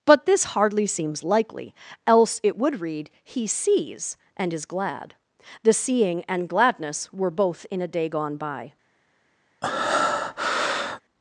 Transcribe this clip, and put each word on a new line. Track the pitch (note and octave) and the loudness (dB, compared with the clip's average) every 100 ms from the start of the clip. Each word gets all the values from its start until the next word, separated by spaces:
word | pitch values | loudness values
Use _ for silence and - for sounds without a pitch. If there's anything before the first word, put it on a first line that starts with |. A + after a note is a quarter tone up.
But | - D4 - | 8 6 6
this | F#4+ - | 2 2
hardly | G#3 G#3 G#3 G3+ | 2 2 2 -2
seems | - D#3 D3+ | -2 -4 -4
likely, | D#3+ G#3+ G#3+ B2+ A#2+ _ - - - | 0 0 0 -8 -14 _ -20 -6 4
else | A3+ A3 - | 6 6 2
it | G#3 F#3+ | -2 0
would | A#3+ B3+ | -2 -2
read, | E3+ D3+ D3+ _ | -6 -8 -10 _
"He | _ B3+ G#3+ | _ -6 -4
sees, | - - G4 C#3 - - - _ - | -2 0 0 0 -10 -12 -12 _ -6
and | F3+ | -4
is | E3 | -4
glad." | D3+ F3+ G3 C#3 - _ _ _ - - | -6 -6 -6 -8 -14 _ _ _ -20 2
The | A3 | 2
seeing | G#3+ - B3 G3 E3+ | 4 0 2 2 0
and | - F#3 F3 | -4 -4 -2
gladness | F3+ B3 G#3 D3+ D3+ - | 4 4 2 -8 -8 -12
were | F#3+ F#3+ | -4 -4
both | D#3+ F#3+ E3 - | 0 0 0 -8
in | F#3+ | -6
a | F3+ | -4
day | E3+ D#3+ | -4 -2
gone | D#3 D3+ D3 | -2 -4 -6
by. | D3+ C3 B2 _ _ _ _ _ _ _ _ _ - - - - - - - - - - - - - - _ _ | -8 -8 -12 _ _ _ _ _ _ _ _ _ -6 -4 -2 0 0 -2 -6 -6 -4 -2 -2 -4 -6 -10 _ _